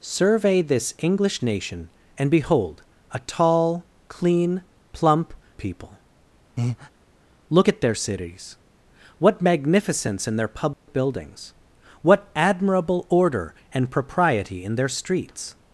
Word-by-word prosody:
Survey 200 -1 +3
this 130 -6 -1
English 195 +1 0
nation, 95 -7 -5 0.3
and 140 +1 -1
behold 165 -6 +1 0.3
a - - -6
tall, 165 +1 +2 0.2
clean, 175 +1 0 0.3
plump, 160 0 +2 0.3
people! 95 -4 -11 1.5
Look 185 +6 +5
at 210 - +2
their 120 -5 +1
cities! 95 -3 -7 0.6
What 210 +3 +4
magnificence 165 - +1
in 110 - -3
their 110 -1 0
public 145 +5 -7
buildings! 130 - -5 0.5
What 200 +4 +5
admirable 185 0 +1
order 175 0 +2 0.2
and 130 -2 -1
propriety 120 - 0
in 110 +4 -5
their 135 +2 0
streets! 155 +7 -5
160 Hz, 110 wpm, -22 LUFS, 120-180 Hz, 1.5 s, Look